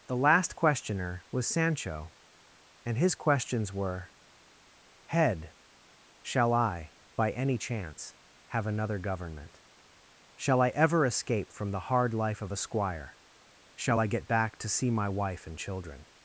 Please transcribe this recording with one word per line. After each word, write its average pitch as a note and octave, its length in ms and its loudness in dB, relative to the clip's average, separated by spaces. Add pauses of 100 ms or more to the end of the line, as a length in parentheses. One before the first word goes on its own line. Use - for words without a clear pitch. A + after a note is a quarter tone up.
The B2+ 100 -2
last D#3 380 4
questioner F#2+ 760 0
was B2+ 160 0
Sancho, G2 640 -2 (720)
and A#2 140 -2
his F3+ 180 2
questions A#2+ 580 0
were, F#2 400 -4 (920)
"Head, A2 480 0 (680)
shall A#2+ 320 2
I F#2+ 400 0 (220)
by A2 160 2
any C3 260 0
chance G2 600 -6 (320)
have A2 180 -2
another G#2+ 320 0
government? F2 640 -6 (720)
Shall B2+ 280 2
I B2+ 80 4
ever D3+ 340 4
escape A#2 480 -2
from G2+ 200 -4
the F#2+ 160 -6
hard B2 260 2
life A2 280 -2
of G2 120 -6
a G2 40 -4
squire? F2+ 640 -4 (560)
Shall A#2 260 0
I A2 100 2
get G#2 200 -2
back A2+ 300 0
to A2 120 -8
see B2+ 200 0
my G#2 200 0
wife G2 380 -4
and D#2+ 100 -10
children?" E2+ 480 -8 (180)